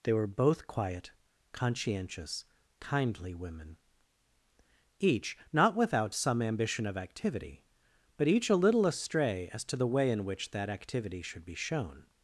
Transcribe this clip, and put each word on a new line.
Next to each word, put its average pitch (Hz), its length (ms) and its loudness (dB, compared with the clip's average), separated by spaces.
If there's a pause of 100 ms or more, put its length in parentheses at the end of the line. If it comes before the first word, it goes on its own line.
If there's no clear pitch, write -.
They 117 100 2
were 107 140 2
both 131 380 2
quiet, 90 460 -4 (400)
conscientious, 98 920 -4 (340)
kindly 98 560 -2
women, 82 420 -10 (1200)
each 139 380 0 (160)
not 156 220 6
without 131 400 2
some 120 280 0
ambition 110 440 0
of 98 100 -4
activity, 92 720 -6 (500)
but 147 120 2
each 226 220 4
a 202 60 8
little 208 300 6
astray 117 680 0
as - 140 -10
to - 100 -4
the 123 120 2
way 131 220 4
in 104 140 0
which 95 280 -6
that 101 180 -4
activity 98 520 -6
should 82 220 -12
be 85 120 -12
shown. 82 500 -6 (180)